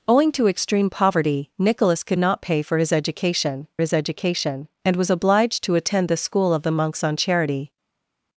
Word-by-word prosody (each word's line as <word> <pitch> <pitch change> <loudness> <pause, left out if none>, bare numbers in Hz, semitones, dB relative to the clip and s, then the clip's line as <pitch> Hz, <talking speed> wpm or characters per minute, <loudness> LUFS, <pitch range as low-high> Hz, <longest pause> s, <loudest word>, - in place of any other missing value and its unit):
Owing 285 +7 +5
to 245 -6 +2
extreme 200 +1 +1
poverty, 155 -7 0
Nicholas 190 -4 +2
could 185 - -2
not 180 +2 +1
pay 160 -4 -1
for 160 +2 -2
his 165 0 +1
education 155 -2 -1
his 165 0 -1
education, 155 -2 -2 0.2
and 185 -1 +2
was 185 0 0
obliged 200 +5 +2
to 180 - 0
attend 180 +2 0
the 165 - +1
school 185 +2 0
of 155 -2 -2
the 160 - -1
monks 155 0 -2
on 155 -1 0
charity. 150 -5 -1
170 Hz, 180 wpm, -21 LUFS, 155-190 Hz, 0.2 s, Owing